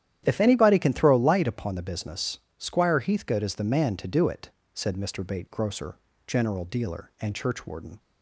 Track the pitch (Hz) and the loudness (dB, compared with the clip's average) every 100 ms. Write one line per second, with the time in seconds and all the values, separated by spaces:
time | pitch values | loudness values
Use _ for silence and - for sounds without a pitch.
0 | _ _ - - 220 247 214 196 143 - | _ _ -2 4 4 6 6 6 2 4
1 | 156 127 127 190 135 - 104 90 90 87 | 6 6 6 4 0 -2 -6 -6 -6 -8
2 | - - - - _ _ - - 175 160 | -8 -8 -8 -10 _ _ -4 0 2 2
3 | - 202 - 107 101 - 107 139 143 95 | 0 -4 0 -2 -2 -2 0 2 0 -2
4 | 92 135 175 - - _ _ - 107 92 | -2 0 0 -2 -14 _ _ -6 -4 -4
5 | 98 - 95 98 - - 107 - 76 - | -6 -6 -6 -6 -6 -4 -4 -4 -10 -12
6 | _ _ - 127 113 95 87 123 107 82 | _ _ -4 -2 0 -2 -4 -4 -4 -6
7 | - _ 107 101 127 - - 82 85 78 | -12 _ -6 -4 -4 -4 -8 -12 -12 -16
8 | _ _ | _ _